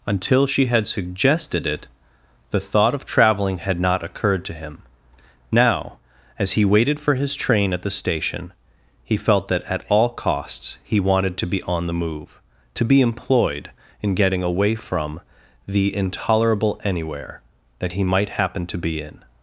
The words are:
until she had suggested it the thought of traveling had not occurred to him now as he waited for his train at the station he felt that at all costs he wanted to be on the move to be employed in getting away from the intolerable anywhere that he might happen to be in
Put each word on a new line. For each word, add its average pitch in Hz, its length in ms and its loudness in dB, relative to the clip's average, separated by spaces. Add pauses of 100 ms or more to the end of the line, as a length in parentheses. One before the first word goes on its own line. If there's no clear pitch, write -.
until 127 400 2
she 135 180 0
had 117 220 0
suggested 90 800 -2
it 73 200 -6 (640)
the 101 100 0
thought 110 360 2
of 135 100 -10
traveling 101 540 2
had 90 200 -2
not 90 240 2
occurred 92 420 -2
to - 80 -8
him 78 280 -12 (720)
now 113 480 2 (400)
as 98 140 0
he 107 120 4
waited 117 340 2
for - 140 0
his 135 220 -2
train 101 360 2
at 90 120 -4
the 98 80 -2
station 85 600 -4 (520)
he - 120 0
felt 101 340 2
that 90 140 0
at - 260 -6
all 110 200 4
costs - 760 -6
he 107 160 0
wanted 95 380 0
to 98 100 -4
be 87 160 -2
on 87 220 -2
the 85 80 -4
move 80 500 -6 (340)
to 117 100 0
be 135 160 4
employed 110 680 0 (300)
in 101 140 0
getting 95 260 2
away 95 360 2
from 78 420 -4 (480)
the 98 260 0
intolerable 107 920 0
anywhere 80 580 -4 (360)
that 87 140 -4
he 98 120 0
might 95 240 2
happen 90 380 -2
to - 100 -6
be 80 240 -4
in 76 240 -14 (180)